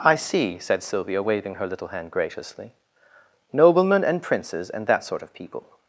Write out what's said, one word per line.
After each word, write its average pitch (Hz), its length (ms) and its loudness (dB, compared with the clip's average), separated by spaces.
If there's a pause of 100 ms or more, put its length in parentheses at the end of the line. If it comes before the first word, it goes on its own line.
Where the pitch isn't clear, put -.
"I 160 120 6
see," 120 420 -2
said 92 240 -2
Sylvia, 98 400 -2
waving 101 340 -2
her 95 120 -6
little 90 220 -8
hand 85 220 -8
graciously. 87 640 -6 (800)
"Noblemen 180 500 6
and 170 200 0
Princes 90 480 -4
and 107 160 -6
that 107 180 2
sort - 180 -6
of - 120 -18
people. - 440 -16 (120)